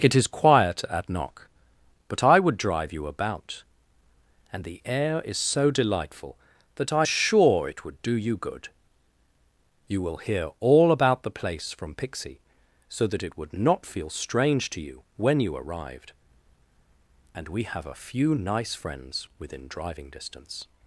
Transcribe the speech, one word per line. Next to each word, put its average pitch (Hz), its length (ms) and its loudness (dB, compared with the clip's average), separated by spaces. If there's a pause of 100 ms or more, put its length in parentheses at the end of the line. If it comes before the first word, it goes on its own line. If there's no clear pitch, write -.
It 135 140 4
is 131 100 6
quiet 120 640 4
at 85 180 -4
Knock, 87 400 -6 (600)
but - 160 -2
I 151 160 8
would 170 180 2
drive 80 340 -2
you 78 140 -6
about, 92 580 -6 (880)
and 95 120 -8
the 85 200 -12
air 151 400 -2
is 110 140 -8
so 143 320 2
delightful 104 680 -2 (380)
that 139 140 -4
I 156 140 4
sure 147 640 4
it - 160 -10
would 71 180 -12
do 117 120 -2
you 113 240 -2
good. 65 320 -10 (1200)
You 98 120 -2
will 82 220 -6
hear 87 280 -2 (100)
all 156 320 8
about 131 300 4
the - 140 -8
place - 380 -6
from 78 200 -10
Pixie, - 440 -10 (480)
so - 200 -2
that 98 160 -4
it 85 140 -10
would 78 140 -10
not 120 340 0
feel 78 240 -8
strange 135 600 0
to - 120 -10
you 67 220 -14 (140)
when 139 240 2
you 92 120 -2
arrived, 67 600 -10 (1200)
and 82 140 -10
we 107 140 -4
have 80 220 -8
a 69 160 -12
few 147 340 0
nice 107 400 -2
friends 67 520 -10 (100)
within 67 300 -12
driving 78 420 -8
distance. - 600 -16 (180)